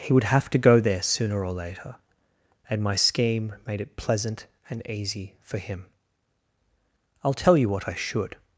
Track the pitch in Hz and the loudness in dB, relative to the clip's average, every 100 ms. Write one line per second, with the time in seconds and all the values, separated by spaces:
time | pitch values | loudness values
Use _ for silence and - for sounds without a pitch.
0 | - 131 110 139 - 135 123 120 110 92 | 4 4 6 2 2 4 8 8 4 -2
1 | - - 110 101 92 90 87 92 143 - | -2 -2 -2 -2 -4 -6 -8 -12 -16 -18
2 | _ _ _ _ _ _ - 110 104 98 | _ _ _ _ _ _ -6 -2 -2 0
3 | - - 117 113 110 101 - 104 107 - | 0 2 0 0 -4 -10 -8 -6 -6 -6
4 | - 110 117 - - _ - 113 - 104 | -2 -2 -2 -8 -14 _ -12 -10 -8 -8
5 | 101 101 95 _ - 104 - 92 90 _ | -6 -8 -12 _ -10 -8 -6 -10 -12 _
6 | _ _ _ _ _ _ _ _ _ _ | _ _ _ _ _ _ _ _ _ _
7 | _ _ 139 135 180 170 110 98 - 95 | _ _ -4 2 4 4 4 0 -6 -8
8 | - 120 - - _ | -6 -4 -6 -10 _